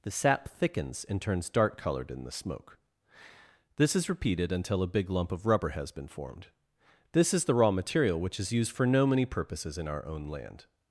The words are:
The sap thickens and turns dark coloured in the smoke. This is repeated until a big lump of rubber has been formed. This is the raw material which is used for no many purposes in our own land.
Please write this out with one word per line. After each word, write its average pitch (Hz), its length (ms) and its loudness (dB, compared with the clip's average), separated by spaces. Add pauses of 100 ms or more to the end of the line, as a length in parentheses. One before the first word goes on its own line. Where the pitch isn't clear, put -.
The 104 80 -4
sap - 380 0
thickens - 540 -4
and 101 180 -4
turns 90 280 -2
dark 107 280 2
coloured 65 320 -4
in 65 140 -8
the 64 80 -10
smoke. - 480 -10 (960)
This 151 200 2
is 180 140 2
repeated 90 420 0
until 92 300 0
a 92 60 0
big 92 220 0
lump 90 220 0
of 90 140 -6
rubber 107 240 4
has 73 220 -6
been 69 160 -10
formed. 67 400 -12 (640)
This 170 220 4
is 175 120 0
the 131 100 4
raw 113 160 8
material 95 480 2
which 90 200 -4
is 101 140 -2
used 117 180 2
for 127 160 2
no 135 180 6
many 131 200 4
purposes 82 520 -6
in 82 100 -4
our 76 180 -6
own 76 220 -8
land. 60 380 -10 (240)